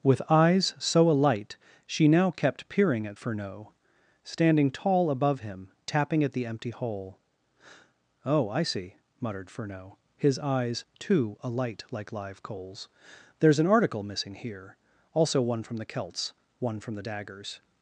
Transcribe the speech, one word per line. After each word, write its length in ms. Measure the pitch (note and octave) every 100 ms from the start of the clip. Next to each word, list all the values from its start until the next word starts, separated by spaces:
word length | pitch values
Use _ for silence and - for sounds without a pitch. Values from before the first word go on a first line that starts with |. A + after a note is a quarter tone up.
With 200 | C3+ B2+ -
eyes 440 | D#3 E3 F#3+ E3+ -
so 320 | - E3+ E3
alight 460 | C#3+ C#3+ G#2+ G#2 - _ _
she 220 | - - D3+
now 240 | E3 F#3
kept 380 | - C#3 - -
peering 360 | - G3 A#2
at 140 | G#2+ G2+
Furneaux, 540 | B2 G#2+ G2 G2 G#2+ _ _ _ _ _
standing 460 | - - E3 D#3 C#3
tall 400 | - G3+ F#3 E3+
above 300 | C3 C#3+ C#3
him, 280 | G#2+ F#2 F#2+ _ -
tapping 380 | D3+ C#3+ D#3
at 80 | C#3+
the 140 | B2+ A#2
empty 240 | A2+ A#2+
hole. 480 | A2 B2 G2+ F#2+ - _ _ _ _ - - _ _ _ _
"Oh, 240 | B2+ D3+ G#2+
I 140 | A#2+
see," 320 | E3+ G#2 F#2 _ _ _
muttered 300 | A#2 G2 F#2+
Furneaux, 480 | - G#2+ F#2+ F#2+ - _ _
his 220 | D3 C3
eyes, 480 | D3 C3 A#2+ A#2 - _
too, 380 | - F#3+ A2 G#2
alight 420 | B2+ A#2 B2 G2+ -
like 240 | A2+ G#2
live 280 | G#2+ G2 F#2+
coals, 460 | - G2+ F#2+ G2 - _ - - - _
"there's 200 | D#3+ D3
an 60 | D#3+
article 360 | A3 F3+ A2
missing 340 | G2+ G2 G2+ G2
here, 420 | B2 G2 F#2+ _ _ _ _
also 300 | D#3+ D#3+ C#3+
one 200 | A#2+ A#2
from 140 | G#2+ A2+
the 100 | A2
celts, 460 | C#3 F2+ - - _ _ _
one 200 | B2 G#2+
from 140 | -
the 80 | G#2
daggers." 600 | G#2 G#2 G2+ G2 G2+ - _ _